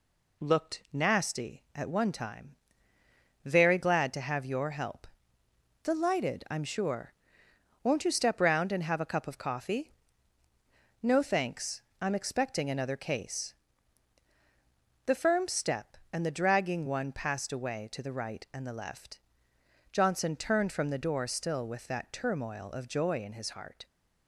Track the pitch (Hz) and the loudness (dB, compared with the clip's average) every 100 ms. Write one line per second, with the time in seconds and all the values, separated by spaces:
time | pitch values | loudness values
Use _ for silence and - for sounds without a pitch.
0 | _ _ _ _ 147 160 - - - 143 | _ _ _ _ 2 2 2 -14 -8 0
1 | 165 214 - - 117 - _ - 113 180 | 2 4 2 -4 -8 -12 _ -8 -4 0
2 | 226 - 113 113 135 - _ _ _ _ | 0 -2 -8 -8 -18 -20 _ _ _ _
3 | _ _ _ _ 139 170 170 180 175 170 | _ _ _ _ 4 6 8 6 4 4
4 | 135 143 131 147 131 131 147 147 117 - | 2 -2 -2 -2 0 -2 -2 -2 -6 -6
5 | - _ _ _ _ _ _ _ - 320 | -18 _ _ _ _ _ _ _ -2 0
6 | 339 370 180 117 - 156 147 - 180 120 | 2 2 0 -4 -6 -6 -4 -2 -2 -2
7 | - _ _ _ _ _ _ _ 233 294 | -8 _ _ _ _ _ _ _ 2 2
8 | 359 320 233 220 175 156 185 190 165 160 | 2 2 2 6 4 4 2 -2 0 -2
9 | 160 165 - - 143 123 - 226 311 _ | 0 -2 -4 -6 -6 -4 -2 -4 -4 _
10 | _ _ _ _ _ _ _ _ _ _ | _ _ _ _ _ _ _ _ _ _
11 | 233 262 285 175 127 - - - _ _ | 4 4 4 0 0 -4 -8 -8 _ _
12 | 190 196 - - 262 - 139 135 131 139 | -2 -2 -2 0 0 0 0 -2 -2 -4
13 | - 127 - - - _ _ _ _ _ | -2 -4 -4 -8 -8 _ _ _ _ _
14 | _ _ _ _ _ _ _ _ _ _ | _ _ _ _ _ _ _ _ _ _
15 | - 262 330 349 370 - - 117 - - | 0 4 4 4 2 0 0 -2 -4 -20
16 | - 165 165 147 185 196 180 175 143 135 | -8 -2 -2 2 4 4 2 -2 -2 -2
17 | 139 - 151 139 - 131 127 113 107 - | -4 -4 -4 -2 -4 -4 -4 -6 -8 -8
18 | 131 131 113 107 - 135 127 113 98 - | -6 -4 -6 -8 -12 -8 -8 -6 -8 -10
19 | - - _ _ _ _ _ _ _ - | -16 -20 _ _ _ _ _ _ _ 4
20 | 190 180 165 151 - 214 202 - 147 139 | 4 4 -2 -2 2 2 2 0 0 0
21 | 160 143 123 - 170 143 117 117 - 127 | 0 0 -2 -2 -2 -2 -2 -8 -6 -6
22 | - - 247 170 113 107 98 127 123 143 | -6 -4 -2 -2 -4 -6 -8 -8 -4 0
23 | 170 147 104 110 107 95 98 - - _ | 0 0 -4 -8 -10 -10 -14 -16 -20 _
24 | _ _ | _ _